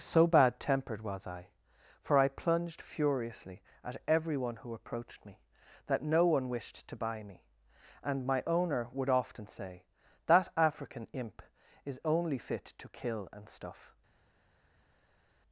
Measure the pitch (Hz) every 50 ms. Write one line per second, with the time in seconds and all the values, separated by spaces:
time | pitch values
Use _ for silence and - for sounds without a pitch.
0 | - - - 165 165 170 165 151 131 123 120 _ - - 139 135 - - 113 101
1 | 110 107 98 95 - 95 90 87 90 - _ _ _ _ _ _ - - - _
2 | _ - 151 139 135 135 - - - 175 165 170 170 170 165 - - - - -
3 | 151 147 139 131 117 117 110 - - 95 92 - _ _ - - - - 127 -
4 | - - 156 165 160 165 151 135 127 120 117 110 - 123 117 110 _ - 120 120
5 | 120 - - - - - - _ _ _ _ _ - - - - _ - 139 -
6 | - 151 156 165 175 175 160 135 131 127 123 117 - - - - - - 127 110
7 | 117 113 113 110 104 104 - - _ _ _ _ _ _ _ _ - - - -
8 | - 143 139 139 127 127 135 131 - - 170 175 180 175 147 123 117 120 127 135
9 | 131 131 127 127 123 - - - 107 - - - 107 92 90 90 _ _ _ _
10 | _ _ _ _ _ - 160 185 175 - _ 165 160 156 - - 139 - - 127
11 | 113 - - 131 120 110 _ - - _ _ _ _ - - - _ 147 131 -
12 | - 160 156 170 175 165 143 120 - - 123 104 _ - - - - 117 - -
13 | - 120 113 107 98 - - 104 104 - - - - - - - - - _ _
14 | _ _ _ _ _ _ _ _ _ _ _ _ _ _ _ _ _ _ _ _
15 | _ _ _ _ _ _ _ _ _ _